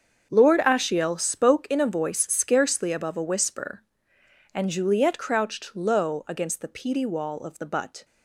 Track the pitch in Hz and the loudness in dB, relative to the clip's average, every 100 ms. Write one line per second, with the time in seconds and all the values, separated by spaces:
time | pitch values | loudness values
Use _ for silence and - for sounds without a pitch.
0 | _ _ _ 202 269 330 262 254 - 175 | _ _ _ 6 8 6 4 0 0 0
1 | 165 170 - - 240 294 - 285 277 175 | -2 -2 -4 4 4 4 2 0 0 0
2 | 160 - - - - 247 277 - 180 165 | -2 -4 -4 -4 2 2 2 0 -2 -4
3 | 160 170 160 190 - - - - _ _ | -4 -6 -4 -2 -2 -4 -12 -14 _ _
4 | _ _ _ _ _ - 190 170 185 208 | _ _ _ _ _ -6 -4 -2 0 4
5 | 302 349 - 226 214 - - 185 190 226 | 2 0 -2 0 0 -6 -14 -6 0 0
6 | 160 151 - 170 165 - 160 - 254 269 | 0 -6 -8 -6 -6 -6 -10 -10 -6 -4
7 | 254 160 151 151 156 - 151 156 - - | -2 -4 -6 -8 -12 -12 -6 -6 -6 -16
8 | _ _ | _ _